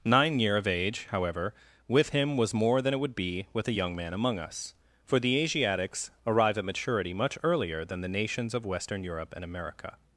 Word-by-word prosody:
Nine 135 +4 +6
year 105 -2 +4
of 105 - -1
age, 95 +4 0
however, 90 -3 -2 0.3
with 145 +6 +5
him 140 0 +1
was 110 -4 +2
more 115 +4 +4
than 135 +1 +1
it 135 - +1
would 140 -4 -3
be 90 0 -3
with 110 0 -2
a 120 - +1
young 90 -5 -1
man 85 0 -6
among 115 +2 0
us, 85 - -8 0.3
for 130 - +3
the 125 +2 +3
Asiatics 130 - +1 0.2
arrive 110 -2 +4
at 105 - -2
maturity 90 -1 -1
much 110 +9 -1
earlier 120 - +1
than 90 +1 -7
the 90 - -5
nations 110 +5 -2
of 120 -2 -2
Western 95 +1 -4
Europe 80 -2 -7
and 85 - -10
America. 85 0 -10
105 Hz, 205 wpm, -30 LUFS, 90-125 Hz, 0.3 s, Nine